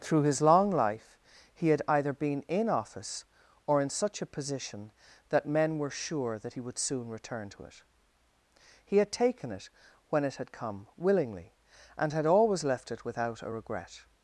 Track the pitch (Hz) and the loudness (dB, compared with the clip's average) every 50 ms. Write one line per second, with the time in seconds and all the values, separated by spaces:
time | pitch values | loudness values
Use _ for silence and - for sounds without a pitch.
0 | - - 165 156 143 147 135 120 151 156 165 185 202 208 190 147 117 104 107 113 | 0 2 2 4 4 4 2 4 6 8 8 8 6 4 2 2 2 2 0 -2
1 | - - - _ _ _ - - - _ _ - 170 160 151 143 - - 151 147 | -10 -20 -20 _ _ _ -20 -20 -20 _ _ 0 2 2 2 2 2 2 2 2
2 | 139 143 135 _ 156 147 143 139 - - 165 196 226 226 170 117 110 - - 98 | 2 0 -4 _ -2 -2 -2 -4 -4 -2 -2 0 0 0 0 -2 -2 -4 -12 -12
3 | 107 - - - - _ _ _ _ _ _ _ _ - 147 143 139 139 - - | -10 -10 -10 -12 -12 _ _ _ _ _ _ _ _ 2 2 2 2 0 -2 -2
4 | 208 208 - - 180 - - 160 139 139 139 131 - - - 104 104 110 _ _ | -2 -2 -2 -6 -10 -8 -8 -8 -6 -6 -6 -6 -8 -10 -12 -14 -14 -16 _ _
5 | - - - - _ _ - 147 - 147 147 156 160 156 160 151 147 139 - - | -20 -20 -20 -20 _ _ 0 0 2 2 2 2 2 2 0 -2 -4 -4 -6 -8
6 | - - 170 147 127 117 113 107 - 123 - 131 120 123 120 - - - 143 127 | -8 -4 -4 -2 -2 -2 -4 -4 -8 -10 -10 -8 -10 -8 -6 -6 -4 -4 -4 -4
7 | 117 117 113 110 - - 127 113 104 101 - - - - - - _ _ _ _ | -6 -8 -10 -12 -10 -10 -8 -8 -8 -10 -14 -16 -18 -18 -20 -20 _ _ _ _
8 | _ _ _ _ _ _ _ _ _ _ _ _ - - - _ _ _ 196 202 | _ _ _ _ _ _ _ _ _ _ _ _ -20 -20 -20 _ _ _ 2 2
9 | 208 202 - - 240 254 247 - - 123 98 92 - - _ _ - - _ _ | 2 2 0 0 0 0 0 -2 -10 -10 -10 -10 -12 -18 _ _ -20 -20 _ _
10 | _ _ - 151 143 135 - - 123 - - - 127 113 104 95 101 - _ - | _ _ 0 0 0 0 -4 -6 -10 -10 -8 -8 -8 -8 -8 -8 -12 -16 _ -2
11 | 165 190 202 190 147 117 101 87 82 - _ _ _ _ - - - - - - | 2 4 4 4 2 0 -6 -12 -14 -18 _ _ _ _ -20 -20 -20 -18 -4 -4
12 | 147 151 143 160 151 156 175 208 226 220 196 165 156 139 127 117 - - 117 - | -2 -2 0 0 4 4 6 6 6 4 2 0 0 0 -2 -2 -2 -10 -10 -8
13 | - 120 113 120 117 117 113 - - - 113 110 104 - 110 90 90 - - - | -8 -8 -4 -4 -4 -4 -4 -8 -8 -8 -8 -8 -8 -8 -8 -8 -8 -12 -18 -20
14 | - _ _ _ | -20 _ _ _